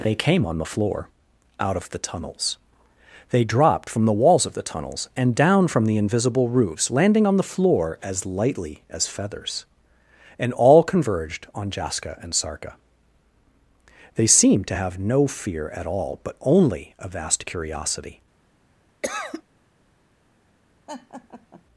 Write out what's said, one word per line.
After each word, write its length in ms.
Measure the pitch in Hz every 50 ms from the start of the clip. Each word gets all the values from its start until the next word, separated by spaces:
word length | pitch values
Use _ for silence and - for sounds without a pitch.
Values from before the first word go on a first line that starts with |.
They 140 | - 110 110
came 320 | - - 143 175 190 113
on 100 | 85 80
the 80 | 80 80
floor, 440 | - - 113 104 101 - - - - _ _ _ _ _ _ _ _ _ -
out 180 | 101 98 95
of 140 | 90 - -
the 80 | - -
tunnels; 580 | - - - 127 - - - - - - - _ _ _ _ _ _ _ _ _ _ _ - - - _
they 140 | - 123 117
dropped 440 | 104 104 123 156 160 101 - -
from 200 | - - 120 110
the 120 | 110 107 104
walls 280 | 123 165 180 139 -
of 60 | 104 -
the 100 | 107 -
tunnels, 460 | - - 80 71 67 67 - - - _
and 200 | - 127 123 113
down 320 | 107 143 175 196 196 185
from 180 | 160 - 127 110
the 100 | 110 107
invisible 540 | 107 104 104 120 117 120 127 113 131 127 117
roofs, 400 | 120 127 117 87 76 - - -
landing 380 | 113 131 175 208 208 220 214
on 100 | 196 196
the 80 | 190 180
floor 540 | - - - 185 185 156 98 82 80 - _
as 240 | - 98 95 95 -
lightly 560 | 98 90 95 110 135 - - 87 78 76 - _ _
as 160 | 80 82 -
feathers 600 | - - - 101 101 - - - - - - - _ _ _ _ _ _ _ _ _ _ _ - - - -
and 140 | 123 120 120
all 280 | - 120 127 147 165
converged 640 | 160 - - 185 147 110 98 82 80 78 80 - - - -
on 160 | 107 101 98
Jaska 480 | 95 98 82 - - - - 80 80 -
and 140 | - 85 85
Sarka. 400 | - - 78 76 - - - - _ _ _ _ _ _ _ _ _ _ _ _ _ _ _ _ _ _ _ _ _ _ _ _ - - - _
They 100 | - 113
seemed 400 | 110 - - - 269 208 107 92 -
to 60 | 107
have 240 | 87 95 92 90
no 300 | 95 95 104 127 139 143
fear 420 | 135 - - - 104 87 78 76 78
at 140 | - - 82
all, 360 | 82 90 98 85 67 71 - _
but 140 | 80 - _
only 540 | - 127 151 196 185 131 90 73 - - _
a 120 | - - 90
vast 360 | 90 87 78 80 - - -
curiosity. 760 | - - 90 80 78 78 76 76 - - - - - - _ _ _ _ _ _ _ _ _ _ _ _ _ _ _ _ _ - - 807 - 640 539 - 320 _ _ _ _ _ _ _ _ _ _ _ _ _ _ _ _ _ _ _ _ _ _ _ _ _ _ _ _ _ - 302 247 _ _ - 254 _ _ - 233 _ _ - - _ _ _